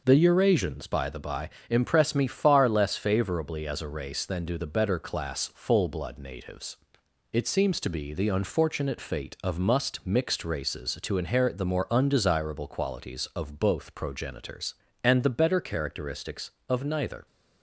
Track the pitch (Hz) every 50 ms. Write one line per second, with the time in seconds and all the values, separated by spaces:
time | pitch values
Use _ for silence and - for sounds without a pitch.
0 | _ 123 135 151 165 175 175 180 196 202 190 127 98 76 67 73 - - - 78
1 | 67 71 71 71 69 73 71 69 78 - - - - - 117 120 123 - - 160
2 | 147 - - 139 139 123 - - - 151 143 139 135 120 107 107 101 95 - -
3 | - 104 107 117 117 95 90 82 78 80 80 78 78 73 73 73 80 73 73 76
4 | 71 69 69 - - - 95 90 85 80 87 82 85 76 73 110 110 101 95 82
5 | - - - 85 71 69 67 - - - _ - - - 120 107 92 80 69 80
6 | 73 62 64 69 67 67 64 60 - - 50 - - - - _ _ _ _ _
7 | _ _ _ _ _ _ - 117 113 - - 196 202 196 180 - - 98 80 80
8 | 73 71 76 80 101 107 95 95 98 - - - 160 160 - - 143 139 131 -
9 | - - 95 76 - - - _ - 95 85 87 92 101 123 139 - - - -
10 | _ 92 98 120 123 - - - - 82 82 71 69 - - - - - - 87
11 | - - 101 92 87 - 110 127 127 123 80 95 95 92 92 90 92 - 117 123
12 | 139 143 139 123 95 95 82 80 78 78 78 80 73 - - - 73 67 65 58
13 | - 64 64 65 - - _ 92 78 73 73 73 107 104 90 76 - - _ -
14 | - 73 69 - 78 71 64 57 - - - - - - - _ _ _ _ _
15 | - 120 127 127 120 135 120 - 160 160 180 135 - - - 85 76 76 - -
16 | 76 71 67 - - - 76 - - - _ _ _ - 127 123 135 147 156 151
17 | 131 110 - - - _ _ _ _ _ _ _